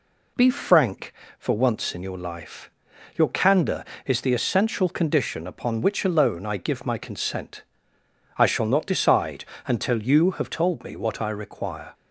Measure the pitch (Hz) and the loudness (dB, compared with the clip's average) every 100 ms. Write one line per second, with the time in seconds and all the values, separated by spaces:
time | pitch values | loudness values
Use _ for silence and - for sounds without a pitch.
0 | _ _ _ - 254 254 - 170 117 - | _ _ _ 2 4 4 6 6 6 -2
1 | - - - - - 110 127 107 - 87 | -14 -18 -20 -8 -2 2 2 2 -4 -6
2 | 95 92 87 85 - - - _ _ - | -6 -6 -6 -8 -12 -16 -18 _ _ -20
3 | - - 156 - 190 196 127 82 - - | -12 0 0 2 4 4 2 -2 -8 -12
4 | - 123 135 123 - 185 220 - 180 - | -4 -2 0 0 2 2 0 0 -2 0
5 | 160 151 - - 85 - 120 113 113 - | 0 0 0 -8 -10 -4 -2 0 0 0
6 | 190 160 135 87 104 104 - 131 123 117 | 0 2 2 0 -4 -4 -4 -4 -4 -6
7 | - 104 - 104 - - _ _ _ _ | -6 -6 -4 -6 -8 -18 _ _ _ _
8 | _ _ _ - 117 - 110 139 - 180 | _ _ _ 2 2 4 2 0 0 0
9 | - 117 80 69 - - - 117 - 117 | 4 2 2 -8 -14 -12 -4 -2 0 -2
10 | 107 147 180 - 123 - 180 143 - 80 | 2 4 4 0 -6 -2 -2 -2 -8 -4
11 | 107 - 107 104 101 - 98 78 78 - | -4 -2 -4 -4 -10 -6 -6 -6 -12 -20
12 | _ | _